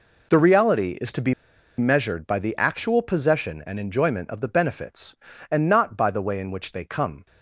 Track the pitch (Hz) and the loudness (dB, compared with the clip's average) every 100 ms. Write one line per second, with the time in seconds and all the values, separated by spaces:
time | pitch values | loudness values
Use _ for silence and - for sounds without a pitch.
0 | _ _ _ 160 170 190 226 139 92 - | _ _ _ 6 8 6 4 2 -2 -4
1 | 117 - 127 127 _ _ _ - 120 139 | -6 -2 -2 -2 _ _ _ -2 2 2
2 | 113 85 80 101 104 - 135 - - 233 | 0 -6 -2 -2 -2 0 -2 0 0 0
3 | 233 175 139 156 - 78 78 101 101 113 | 0 0 2 0 -2 -10 -10 -8 -4 0
4 | 160 101 87 107 113 170 160 - - - | 0 -2 -6 -6 -2 0 0 -4 -14 -12
5 | - - - - - 151 156 214 185 107 | -16 -18 -20 -20 -2 0 4 2 2 0
6 | 107 101 98 98 95 95 - 92 85 - | 0 0 -4 -4 -6 -8 -8 -10 -8 -4
7 | 123 71 _ _ | -4 -6 _ _